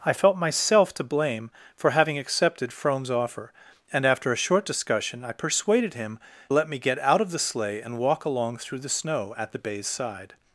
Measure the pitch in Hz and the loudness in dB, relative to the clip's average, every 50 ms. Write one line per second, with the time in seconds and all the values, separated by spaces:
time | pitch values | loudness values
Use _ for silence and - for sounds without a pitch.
0 | - 165 135 - - 196 190 185 175 160 - - - - 220 214 190 180 - - | 2 0 2 6 6 6 6 4 -2 -2 0 -2 2 6 6 6 6 6 0 -8
1 | 147 120 147 147 156 143 117 110 113 117 _ - - - _ _ - 151 123 156 | -6 -2 0 0 0 0 -2 -4 -8 -12 _ -20 -20 -20 _ _ 2 4 4 4
2 | 156 156 147 143 131 - - - 180 165 - - 127 120 - - - 151 139 135 | 2 2 0 -6 -6 -4 0 2 2 2 2 -2 -8 -6 -6 -4 -2 -2 -2 -2
3 | 131 127 127 120 120 120 - - 107 - _ - - - - _ _ _ - 139 | -2 -2 0 0 -2 -2 -6 -12 -14 -16 _ -20 -20 -20 -20 _ _ _ -2 2
4 | 123 135 131 - - 131 120 - - - 180 202 202 - - - - - 120 107 | 4 4 4 4 2 -2 -2 -2 2 2 2 2 2 0 -6 -6 0 0 0 0
5 | - - - 120 123 120 113 - - 156 - - - - 208 247 233 190 123 120 | 0 -4 -8 -10 -10 -10 -8 -6 -4 -2 -2 0 2 2 2 2 2 -2 -6 -8
6 | 110 107 110 - - - - - - _ 135 147 156 156 147 131 - 135 127 139 | -8 -8 -10 -14 -18 -20 -20 -20 -4 _ 2 2 2 0 -6 -2 0 0 0 2
7 | 139 135 151 196 220 185 165 156 - - - 120 107 101 104 107 117 120 120 117 | 4 4 4 4 2 -2 -2 -4 -4 -4 -2 -2 -2 -2 -4 -6 -8 -8 -4 0
8 | 120 135 156 - - 156 135 123 117 117 120 117 - - 139 127 139 135 - - | 0 0 0 0 -2 -4 -2 0 -2 -2 -4 -8 -10 -10 -10 -10 -6 -6 -6 -4
9 | - 156 156 127 101 98 113 - 110 - - - - 110 104 101 101 - - - | -4 -4 -4 -4 -4 -6 -6 -8 -8 -8 -8 -8 -8 -6 -8 -6 -6 -8 -6 -6
10 | 127 117 101 95 95 98 - _ _ _ | -6 -8 -8 -12 -16 -18 -20 _ _ _